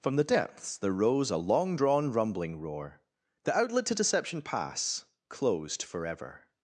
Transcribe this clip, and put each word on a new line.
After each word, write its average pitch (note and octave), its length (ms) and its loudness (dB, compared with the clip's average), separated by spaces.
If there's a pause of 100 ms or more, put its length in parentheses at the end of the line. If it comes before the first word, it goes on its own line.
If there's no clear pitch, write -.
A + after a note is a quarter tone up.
From C3+ 140 0
the D3 80 4
depths - 560 0
there G2 120 2
rose A#2 380 4
a F#2 80 0
long D3 400 2
drawn C#3 380 2
rumbling F2+ 480 -2
roar. D2 400 -8 (420)
The D3+ 100 0
outlet A#3 340 0
to A#3 80 0
Deception F3 460 0
Pass - 640 -4 (240)
closed F2 560 -2
forever. E2 680 -8 (140)